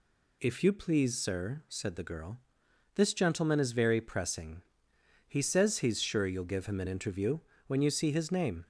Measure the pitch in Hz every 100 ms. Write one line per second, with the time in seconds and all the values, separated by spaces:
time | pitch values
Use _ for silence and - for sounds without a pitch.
0 | _ _ _ _ 123 123 185 202 - 156
1 | 127 123 - 92 92 147 _ - 104 85
2 | 85 82 82 120 _ _ _ _ _ -
3 | 202 - 175 160 156 151 131 117 113 113
4 | 113 104 87 - 80 85 _ _ _ _
5 | _ _ _ 143 135 185 208 208 127 104
6 | - 110 98 92 87 95 92 98 92 95
7 | 110 92 104 156 _ _ - 135 147 -
8 | 156 151 156 185 147 85